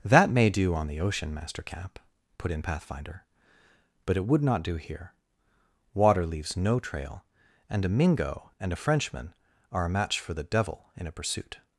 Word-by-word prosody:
"That - - +9
may 120 -3 +7
do 95 -3 +1
on 80 -2 -3
the 75 +1 -7
ocean, 95 -4 -2
Master 75 +2 -8
Cap," 95 +3 -12 0.4
put 90 - -4
in 75 -2 -4
Pathfinder, - - -8 0.8
"but 95 0 +2
it 95 - -1
would 150 +6 +4
not 120 - +2
do 85 0 -3
here. 80 - -11 0.8
Water 105 -3 +6
leaves 80 +1 -6
no 105 +7 +2
trail, 70 - -9 0.5
and 100 -3 -1
a 90 - 0
Mingo 160 - +2
and 95 -2 -4
a 85 - -6
Frenchman 145 - 0 0.4
are 90 - -1
a 85 - -2
match 100 +2 +1
for - - -8
the - - -6
devil - - -2
in 90 - -9
a 80 - -9
pursuit." - - -5
90 Hz, 185 wpm, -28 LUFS, 80-105 Hz, 0.8 s, That